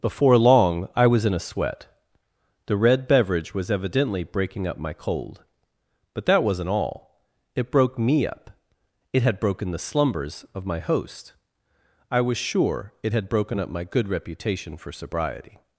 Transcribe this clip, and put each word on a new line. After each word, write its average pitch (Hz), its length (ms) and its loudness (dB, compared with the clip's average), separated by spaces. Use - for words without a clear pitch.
Before 127 340 4
long 110 600 4
I 123 100 4
was 120 200 4
in 101 80 2
a 87 60 -2
sweat. - 460 -6
The 107 100 0
red 123 320 2
beverage 95 460 2
was 95 160 -4
evidently 98 540 -2
breaking 95 420 -4
up 87 140 -4
my 78 140 -6
cold, 73 500 -6
but 104 100 -8
that 180 180 4
wasn't 90 260 -2
all. - 520 -6
It 123 140 -4
broke 131 300 2
me 123 260 2
up; - 240 -10
it 127 80 2
had 117 180 0
broken 98 300 -2
the 85 160 -6
slumbers 92 580 -2
of 92 100 -8
my 85 140 -4
host; - 540 -4
I 123 100 0
was 123 200 0
sure 98 540 -2
it 110 100 -2
had 104 160 -2
broken 104 320 0
up 95 80 -4
my 87 160 -6
good 104 240 -2
reputation 87 680 -6
for 73 160 -14
sobriety. 78 680 -8